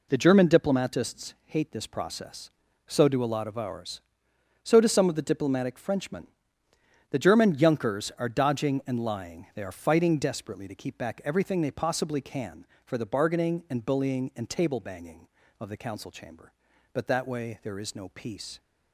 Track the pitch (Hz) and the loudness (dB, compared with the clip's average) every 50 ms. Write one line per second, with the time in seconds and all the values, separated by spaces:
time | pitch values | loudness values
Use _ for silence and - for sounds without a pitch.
0 | _ _ 143 123 - 165 196 202 185 156 165 160 - 151 135 127 127 127 - 135 | _ _ -2 4 6 8 8 10 8 8 6 4 6 4 2 2 0 -2 -2 -4
1 | 113 - - - - - - _ _ _ - 156 151 _ - 110 - - - - | -4 -4 -8 -12 -16 -18 -18 _ _ _ -4 -4 -4 _ -8 -12 -12 -8 -8 -8
2 | 87 80 - - - - - - - - _ _ _ _ _ _ _ _ - - | -8 -8 -8 -12 -14 -14 -16 -20 -20 -20 _ _ _ _ _ _ _ _ 4 4
3 | 151 143 135 127 123 117 113 110 107 110 104 117 107 95 87 85 90 - - - | 4 6 4 0 -2 -2 -4 -4 -6 -6 -8 -8 -8 -8 -10 -12 -12 -14 -16 -16
4 | _ _ _ _ _ _ _ _ _ _ _ _ _ - 233 226 220 220 - 214 | _ _ _ _ _ _ _ _ _ _ _ _ _ 6 6 6 6 6 4 4
5 | 190 180 156 156 143 - 156 - 151 139 131 131 127 127 - - - - 196 196 | 4 4 0 -2 -2 -2 -2 -2 0 -2 -2 -2 -4 -6 -8 -8 -6 -4 -4 -4
6 | - - - 87 78 _ _ _ _ _ _ _ _ _ _ _ _ _ _ _ | -4 -8 -14 -16 -16 _ _ _ _ _ _ _ _ _ _ _ _ _ _ _
7 | _ _ - 139 - 180 214 233 226 208 156 123 160 165 156 - - 117 98 104 | _ _ -4 4 6 6 8 8 6 4 6 6 6 6 6 4 0 -4 -4 -4
8 | - - - - 120 120 110 143 139 143 143 - 151 147 135 135 - - 123 117 | -8 -10 -6 -6 -6 -2 0 2 2 2 2 0 -2 -2 -2 -4 -4 -4 -4 -4
9 | 117 113 104 98 92 85 82 85 101 _ _ 110 101 95 - - - 156 151 170 | -2 -4 -6 -6 -8 -14 -16 -18 -20 _ _ -10 -10 -10 -12 -4 0 2 2 4
10 | 175 170 160 143 151 143 120 - - - 101 92 98 92 95 - - 139 - _ | 4 2 2 0 0 -4 -6 -8 -12 -12 -14 -12 -12 -14 -16 -10 -10 -12 -8 _
11 | 127 113 107 - - 147 147 196 185 - 196 180 160 135 - - - 165 160 - | -8 -8 -8 -6 -8 -4 -2 -2 -2 -2 -2 -2 -2 -2 -4 -4 -4 -4 -2 -4
12 | 185 156 147 143 - - - 143 117 90 80 82 - _ _ _ _ - 135 117 | -4 -4 -4 -6 -6 -6 -10 -8 -8 -8 -12 -18 -20 _ _ _ _ -8 -6 -6
13 | 117 101 - 135 151 165 170 170 170 170 170 170 170 _ 127 120 110 - 135 135 | -4 -2 0 2 2 2 2 0 0 0 -2 -4 -6 _ -8 -6 -2 -2 -2 0
14 | 135 135 131 131 131 131 _ - 117 - - - 175 151 135 113 98 101 92 87 | 0 -2 -2 -4 -6 -6 _ -10 -10 -6 -2 -2 -2 -2 -2 -6 -8 -10 -14 -14
15 | 85 82 80 80 78 _ _ _ _ _ _ _ 113 101 104 - - 123 107 - | -16 -18 -20 -20 -20 _ _ _ _ _ _ _ -12 -10 -10 -10 -10 -10 -10 -10
16 | - 92 - - - 85 - - - - _ _ _ _ _ _ _ _ _ 131 | -12 -16 -16 -16 -18 -18 -18 -20 -20 -20 _ _ _ _ _ _ _ _ _ -6
17 | 113 - 131 127 131 131 123 120 117 117 113 - _ 110 98 98 107 - - 104 | -2 -2 -2 -2 -2 -4 -6 -6 -6 -8 -12 -10 _ -10 -8 -8 -10 -10 -10 -12
18 | 95 92 _ - - 127 101 95 - - - - _ _ _ _ _ _ | -14 -14 _ -12 -12 -12 -12 -10 -14 -16 -16 -18 _ _ _ _ _ _